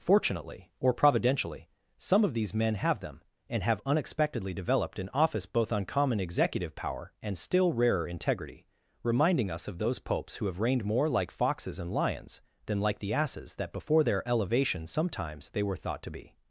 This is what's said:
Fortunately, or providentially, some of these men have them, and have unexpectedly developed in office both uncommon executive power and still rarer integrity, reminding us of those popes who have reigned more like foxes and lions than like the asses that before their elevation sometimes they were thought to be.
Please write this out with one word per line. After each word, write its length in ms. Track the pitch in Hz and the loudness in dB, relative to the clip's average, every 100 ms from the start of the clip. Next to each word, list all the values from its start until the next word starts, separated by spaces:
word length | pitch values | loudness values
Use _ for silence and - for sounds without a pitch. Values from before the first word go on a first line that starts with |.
Fortunately, 680 | - 202 - 87 78 - - _ | 4 4 4 -4 -6 -14 -16 _
or 160 | 131 | 0
providentially, 720 | 123 147 123 113 135 85 73 - _ _ | 6 4 6 2 0 -4 -8 -14 _ _
some 300 | _ - 208 | _ 2 4
of 80 | 202 | 4
these 220 | 113 104 | 0 0
men 180 | 107 110 | 0 0
have 280 | 104 131 127 | 0 0 -2
them, 200 | 87 69 _ _ _ | -6 -12 _ _ _
and 140 | 120 | -2
have 220 | 95 107 | 0 0
unexpectedly 640 | 131 151 - - 151 120 95 | 2 0 0 0 0 0 -4
developed 460 | 90 92 127 82 - | -4 0 0 0 -4
in 140 | 95 | -4
office 340 | 139 156 104 | 0 0 0
both 260 | - 117 110 | 0 0 0
uncommon 480 | 107 98 143 143 107 | -2 -2 0 0 0
executive 540 | 90 90 175 101 85 | 0 0 0 0 -4
power 400 | - 73 65 80 _ | -6 -6 -6 -10 _
and 160 | 107 98 | -6 -4
still 340 | - 180 180 | 0 2 2
rarer 360 | 120 120 95 82 | 4 2 2 0
integrity, 580 | 87 - 113 76 - _ _ _ _ | -2 -2 -2 -4 -12 _ _ _ _
reminding 480 | 120 117 165 165 101 | 0 2 4 2 0
us 160 | 85 - | -2 -4
of 100 | 87 | -2
those 220 | 107 131 | -2 -2
popes 380 | - 90 - - | -2 -2 -2 -4
who 100 | 104 | -4
have 120 | 87 | 0
reigned 240 | 117 131 | 0 0
more 240 | 101 113 151 | 0 0 2
like 220 | 113 90 | 0 -2
foxes 480 | - 135 147 - 85 | -2 -2 0 -4 -4
and 160 | 87 | -4
lions 480 | 113 156 67 - - _ _ | -2 -2 -4 -8 -10 _ _
than 160 | - 101 | -4 0
like 160 | 104 104 | 0 -2
the 160 | 98 | -2
asses 400 | 127 151 - 65 | 0 0 -2 -4
that 180 | - 90 | -6 -6
before 300 | - - 156 | -6 2 4
their 240 | 131 98 - | 4 0 2
elevation 600 | 123 95 120 135 85 82 | 0 2 2 0 -2 0
sometimes 640 | 147 175 - 80 78 - | 0 0 -2 -6 -6 -6
they 100 | 104 | -2
were 160 | 101 90 | -2 -2
thought 240 | 90 71 | -4 -6
to 80 | - | -6
be. 260 | 76 - _ _ | -10 -12 _ _